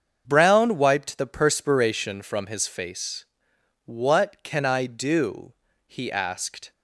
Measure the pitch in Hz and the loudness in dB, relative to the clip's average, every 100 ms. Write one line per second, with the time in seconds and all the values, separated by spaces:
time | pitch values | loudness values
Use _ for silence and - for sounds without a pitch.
0 | _ _ - 143 175 208 233 170 135 143 | _ _ 2 6 8 6 4 2 2 2
1 | - - 131 - 151 - - 135 113 107 | -2 -8 -8 0 0 2 0 2 2 0
2 | - 98 98 107 98 104 - - 90 92 | -8 -10 -6 -6 -6 -6 -6 -6 -10 -10
3 | - - _ _ _ _ _ _ - 117 | -10 -12 _ _ _ _ _ _ -16 -4
4 | 127 165 202 _ - 151 139 131 127 117 | 2 2 0 _ -8 -2 0 0 -4 -6
5 | 131 165 113 - 90 _ _ _ _ - | -2 0 -2 -6 -18 _ _ _ _ -10
6 | 123 101 92 92 - - - _ | -6 -4 -4 -6 -10 -12 -20 _